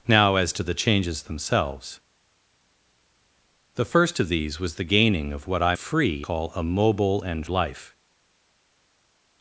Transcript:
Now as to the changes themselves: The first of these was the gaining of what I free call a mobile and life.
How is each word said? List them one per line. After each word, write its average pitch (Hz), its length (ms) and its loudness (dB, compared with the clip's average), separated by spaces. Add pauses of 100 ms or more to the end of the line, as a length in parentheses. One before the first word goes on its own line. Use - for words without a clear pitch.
Now 104 280 6
as 90 180 2
to 101 100 -4
the 87 100 -2
changes 87 500 0
themselves: 76 760 -4 (1800)
The 120 100 0
first 170 340 2
of 95 100 0
these 78 300 -2
was 87 160 -6
the - 80 -6
gaining 90 480 4
of 71 160 -8
what 92 160 0
I 87 120 2
free 90 540 -2
call 80 340 -4
a 90 80 -4
mobile 101 600 2
and 82 260 -6
life. 87 480 -4 (1400)